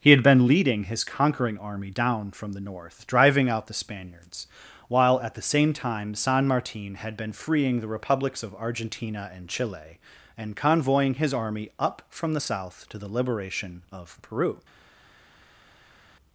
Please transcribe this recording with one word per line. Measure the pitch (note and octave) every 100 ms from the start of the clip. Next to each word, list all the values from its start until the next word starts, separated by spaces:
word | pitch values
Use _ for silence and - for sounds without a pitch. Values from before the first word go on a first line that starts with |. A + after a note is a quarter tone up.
He | C#3+
had | C#3
been | C3 C3 B2
leading | E3 D3 G#2+
his | F#2+ A2+
conquering | - - D3 D3 A#2+ G#2
Army | G#2 G2+ F#2+
down | F#2+ A#2+ A2+ G2+
from | - G#2+
the | G2
North, | G2 F#2 E2 - -
driving | B2 C#3 C#3 B2+
out | A2+ -
the |
Spaniards; | - - G2+ F#2 F2 - - - - - - -
while | B2 B2+ B2+
at | A#2
the | -
same | - D3 D3+
time, | D3 B2 G#2+ G#2
San | G#2 - C3 C#3
Martin | B2+ - G#2+ G2+
had | G2 A2 G#2+
been | A2
freeing | G#2+ - D#3 C3+ B2
the | G#2+
Republics | A2 - C3+ C3+ -
of | G#2
Argentina | G2 A2+ B2 A2+ - A2 G#2+ G2
and | F#2 F2
Chile | - A#2+ F2 D#2 E2 - - - -
and | G#2+
convoying | G#2 D3 E3 C3+ C#3 C#3
his | C3 D3+
Army | B2+ A2 G#2+ G#2+ -
up | D3+ - _
from | - D#3+
the | D#3
South | - G2+ F#2 - -
to | G#2+
the | G2
liberation | A2+ B2+ A2+ F#2+ - F#2 F2 E2+
of | F#2+ F2 -
Peru. | - A2 E3 G2 _ _ _ _ _ _ _ _ _ _ _ _ - - _ _ _